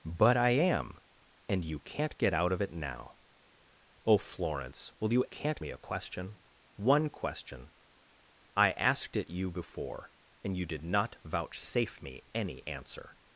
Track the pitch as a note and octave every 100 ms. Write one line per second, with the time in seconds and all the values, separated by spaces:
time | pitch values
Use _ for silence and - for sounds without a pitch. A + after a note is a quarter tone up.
0 | E2 E2+ A2 B2 B2 B2 F3+ G2 B1 -
1 | - - _ _ - F#2+ E2 D2+ - -
2 | D3+ - G#2 F2 F2 F#2 G2+ E2 D2 A#1+
3 | A#1+ - - - - _ - - - -
4 | - G#2 - - E2+ D2 C2 - - -
5 | A2 A#2+ - - D3 D3+ D2+ B1+ - F#2
6 | - - F#2 G#2+ - _ _ - G#2+ D3
7 | D#3 - D2+ C2+ - C2 B1+ _ _ _
8 | _ _ - _ - - G2+ - A#2+ C#3
9 | - A2 - F2 F#2 F2+ - - C#2 G1+
10 | - - _ _ G2+ F#2 F2 D#2 E2 G2+
11 | A2 - E2 E2+ D#2+ - - A#2+ A#2 -
12 | C#2+ B1+ - A2+ G2 C2 - C#2 C2+ -
13 | - - -